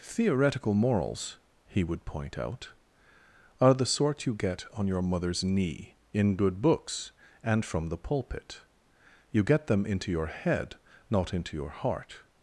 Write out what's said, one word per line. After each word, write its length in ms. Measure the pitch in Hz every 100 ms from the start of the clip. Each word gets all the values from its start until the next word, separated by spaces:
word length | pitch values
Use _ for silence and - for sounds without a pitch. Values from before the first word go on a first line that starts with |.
Theoretical 680 | - - 226 131 143 131 110
morals, 640 | 101 123 110 60 - - - _ _ -
he 160 | 104
would 220 | 85 82
point 320 | - 76 71 -
out, 360 | 60 127 - - _ _ _ - - - - _
are 140 | 131
the 100 | 131
sort 400 | 123 - 147 147
you 80 | -
get 320 | 107 98 90 -
on 140 | - 98
your 160 | 92
mother's 400 | 90 90 87 87
knee, 520 | 92 95 87 71 - _ _
in 240 | 104 101 92
good 240 | 98 92
books, 500 | 143 - - - - _ - -
and 220 | 113 110
from 240 | - 87 80
the 80 | 82
pulpit. 640 | - 143 - - - - _ _ _ _ - - _
You 140 | 107
get 240 | 98 151 -
them 180 | 104
into 240 | 101 95 -
your 180 | 82 78
head, 500 | - 175 127 - - _ - _
not 240 | 110 87
into 240 | 90 82 78
your 120 | 73
heart. 520 | - 131 92 - - _ _